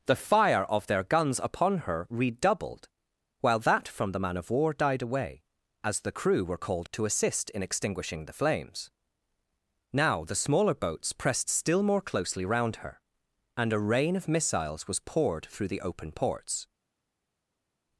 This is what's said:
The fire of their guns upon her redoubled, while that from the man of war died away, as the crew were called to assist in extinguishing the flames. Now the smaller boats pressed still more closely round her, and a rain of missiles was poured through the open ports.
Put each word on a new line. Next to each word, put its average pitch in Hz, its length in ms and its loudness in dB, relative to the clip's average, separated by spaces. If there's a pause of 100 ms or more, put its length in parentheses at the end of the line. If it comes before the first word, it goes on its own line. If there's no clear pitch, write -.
The 131 80 6
fire 175 480 4
of 104 240 0
their 95 160 2
guns 151 360 2
upon 175 400 0
her 87 300 -2
redoubled, 120 800 0 (520)
while 117 180 4
that 170 280 2
from 98 260 -2
the 98 60 -2
man 90 160 -2
of 90 140 -6
war 151 240 2
died 135 300 0
away, 117 400 -4 (400)
as 107 180 -2
the 104 100 -4
crew 170 320 2
were 87 140 -2
called 87 360 -4
to 107 120 -2
assist - 460 -2
in 101 100 -4
extinguishing 90 640 -4
the - 80 -16
flames. 127 560 -2 (1040)
Now 127 300 2
the 90 180 -4
smaller 170 320 2
boats - 400 -4
pressed - 340 -2
still 180 360 2
more 202 180 2
closely 95 420 -4
round 113 340 0
her, - 240 -14 (540)
and 113 160 0
a 107 80 2
rain 131 360 2
of 185 120 -4
missiles 85 600 -2
was 95 120 -2
poured 101 460 0
through - 220 -4
the 95 140 -4
open 85 300 -6
ports. - 540 -4 (1300)